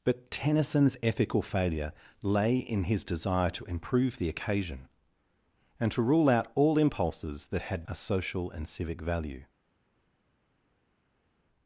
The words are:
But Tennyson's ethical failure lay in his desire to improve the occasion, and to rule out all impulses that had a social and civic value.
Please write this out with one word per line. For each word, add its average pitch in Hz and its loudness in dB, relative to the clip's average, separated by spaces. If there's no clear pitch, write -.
But - -2
Tennyson's 147 4
ethical 113 2
failure 82 -2
lay 104 2
in 110 -2
his 104 0
desire 90 0
to - -10
improve 123 0
the 85 -2
occasion, 82 -4
and 113 0
to 123 -2
rule 147 4
out 117 2
all 151 4
impulses 82 -2
that 92 -4
had 85 -6
a 95 -6
social 90 -4
and 76 -8
civic 80 -6
value. 80 -4